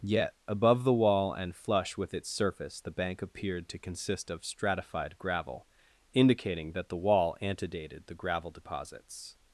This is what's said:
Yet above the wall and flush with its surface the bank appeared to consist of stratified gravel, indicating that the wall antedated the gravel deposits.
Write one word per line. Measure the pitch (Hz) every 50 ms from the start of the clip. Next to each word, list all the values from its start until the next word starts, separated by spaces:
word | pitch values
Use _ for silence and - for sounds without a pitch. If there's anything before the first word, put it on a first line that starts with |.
Yet | - 101 107 110 104 - _ _ _
above | - 107 101 110 113 123 123 123
the | 131 123
wall | 113 110 104 101 98 98 95
and | 65 - 92 90 87
flush | - - - 107 95 87 - -
with | - - - -
its | 87 - -
surface | - - 107 95 - - 73 76 - -
the | _ 87
bank | 82 - 90 92 90 -
appeared | 101 92 _ - 104 98 90 87 85 -
to | - 95
consist | - 92 87 - - - 98 - - -
of | 87 82 -
stratified | - - - - 101 95 90 - - - 82 76 71 - _
gravel, | - 92 90 85 82 71 65 - - _ _ _ _ _ _ _ _ _ _
indicating | 127 131 131 120 - - 104 87 82 78 80
that | 80 92 85 _
the | 92
wall | 85 87 101 104 95 85 85 - -
antedated | 98 98 98 - - 85 85 85 78 76 - 78 -
the | - 85
gravel | 82 - 90 85 85 80 82
deposits. | 80 - _ - 85 69 65 - - - _ _ - - - - - _ _ _